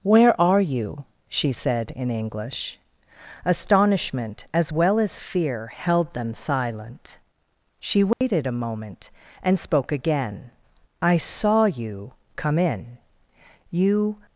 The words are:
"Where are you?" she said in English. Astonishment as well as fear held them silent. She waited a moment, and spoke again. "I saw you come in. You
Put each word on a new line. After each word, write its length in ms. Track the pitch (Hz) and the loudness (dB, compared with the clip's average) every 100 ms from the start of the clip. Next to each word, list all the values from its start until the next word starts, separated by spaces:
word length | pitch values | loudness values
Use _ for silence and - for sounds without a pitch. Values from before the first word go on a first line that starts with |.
"Where 360 | 190 220 240 - | 6 6 6 6
are 200 | 175 196 | 4 4
you?" 440 | 180 127 107 139 - _ _ | 2 -2 -4 -6 -14 _ _
she 220 | - 147 | -2 -2
said 400 | 123 139 120 113 | 0 0 -2 -4
in 140 | - 123 | -4 -4
English. 720 | 113 110 107 113 - - - _ _ _ - - - | -2 -4 -6 -8 -8 -10 -12 _ _ _ -20 -20 -6
Astonishment 1000 | 175 175 - 196 202 196 - 131 110 104 - | -2 -2 2 4 4 2 -2 -4 -6 -10 -2
as 220 | 165 165 | -2 0
well 260 | 156 175 214 | 2 2 2
as 200 | 214 - | 0 -4
fear 480 | - 180 156 117 113 | -4 -2 0 -2 -8
held 460 | - 170 175 165 | -6 0 2 0
them 200 | 123 117 | -4 -6
silent. 840 | 110 - 135 120 110 110 135 - - _ _ _ _ _ _ | -6 -2 0 0 -6 -12 -14 -18 -20 _ _ _ _ _ _
She 240 | - 202 | 0 2
waited 420 | 196 226 254 170 127 | 2 2 0 0 0
a 60 | |
moment, 580 | 120 117 110 107 - - - - - | -4 -4 -6 -8 -12 -18 -20 -20 -6
and 180 | - 190 | 0 0
spoke 320 | - 151 - | 2 0 0
again. 600 | 143 165 147 117 101 123 _ _ _ _ _ | -2 0 0 -2 -8 -14 _ _ _ _ _
"I 160 | 175 175 | 2 2
saw 480 | - - 208 220 | 0 -2 2 4
you 480 | 220 127 110 98 101 - _ | 2 0 -6 -6 -10 -16 _
come 240 | - 151 151 | -6 0 2
in. 400 | 180 104 117 123 _ _ _ _ - _ _ | 2 0 -8 -18 _ _ _ _ -20 _ _
You 480 | 170 190 208 208 208 - | 0 2 2 0 -4 -16